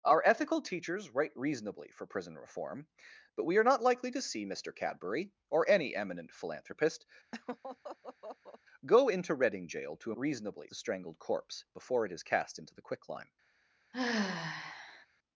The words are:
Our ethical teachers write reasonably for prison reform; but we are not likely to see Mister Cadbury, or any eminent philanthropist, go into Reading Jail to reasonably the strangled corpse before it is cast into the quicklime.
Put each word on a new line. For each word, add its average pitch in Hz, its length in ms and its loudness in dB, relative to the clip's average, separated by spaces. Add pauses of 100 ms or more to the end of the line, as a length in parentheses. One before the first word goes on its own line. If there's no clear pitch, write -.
Our - 220 8
ethical 302 360 6
teachers 175 500 -6
write 135 240 0
reasonably 107 560 -4
for 95 160 -12
prison 85 280 -6
reform; 80 520 -10 (500)
but - 80 -2
we 175 120 2
are 220 60 6
not 240 200 6
likely 247 280 2
to 262 100 -4
see 104 260 -6
Mister 90 240 -8
Cadbury, 92 600 -4 (200)
or 160 180 2
any 175 260 4
eminent 92 380 -6
philanthropist, - 720 -4 (1800)
go 233 260 8
into 180 260 0
Reading 101 320 2
Jail 73 300 -8
to 113 180 -8
reasonably 110 560 -6
the - 80 -18
strangled 92 460 -6
corpse - 520 -4
before 120 320 -2
it 92 80 -4
is 80 120 -10
cast - 340 -2
into 80 160 -16
the - 80 -20
quicklime. - 500 -10 (2000)